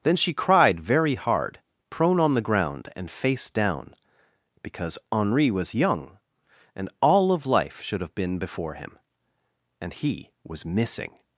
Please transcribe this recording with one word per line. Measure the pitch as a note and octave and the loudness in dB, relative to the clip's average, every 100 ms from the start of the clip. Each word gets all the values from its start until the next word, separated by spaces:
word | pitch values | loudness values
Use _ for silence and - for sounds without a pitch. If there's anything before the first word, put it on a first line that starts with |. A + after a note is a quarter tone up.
Then | D#3 | 2
she | F3 - | 2 0
cried | D3+ - F#3+ C3+ E2 | -2 4 6 6 4
very | D#2+ C#3+ D#3 | 0 2 2
hard, | A#2+ - G2 A#1 - _ _ _ | -2 0 0 -2 -10 _ _ _
prone | - E3 F#3 | -2 2 4
on | D#3 | 4
the | B2+ | 2
ground | A2 G#2 D#2+ C#2 - | 2 2 2 -4 -12
and | - F2+ | -12 -12
face | - C3 C3 - | -2 -2 -2 -2
down, | G#2+ G#2 D2 - - _ _ _ _ _ _ | 0 0 0 -8 -20 _ _ _ _ _ _
because | - - E2+ - _ | -14 -6 -4 -4 _
Henri | A2 G2+ B2+ C#3+ | 0 0 2 2
was | F#2+ F2 | 0 -2
young, | A2 F#3 F#2+ C#2 - _ _ _ _ _ | 0 0 -2 -6 -20 _ _ _ _ _
and | - F#2+ _ | -10 -10 _
all | C#3 F#3+ F#3 | 4 4 4
of | F3+ | 0
life | C3 A#2 C#2+ - | 2 2 0 -8
should | - G2 | -6 -6
have | F2 | -4
been | - F2+ F#2 | -4 -2 -2
before | F2+ - D#2+ | -4 -6 -8
him. | D2+ - - _ _ _ _ _ _ _ _ | -8 -14 -16 _ _ _ _ _ _ _ _
And | F2+ | -12
he | - D3 D#2+ - _ | -4 -4 -4 -10 _
was | - D#2+ | -14 -10
missing. | E2 F#2+ A#2 - - _ _ | -2 -2 0 -2 -6 _ _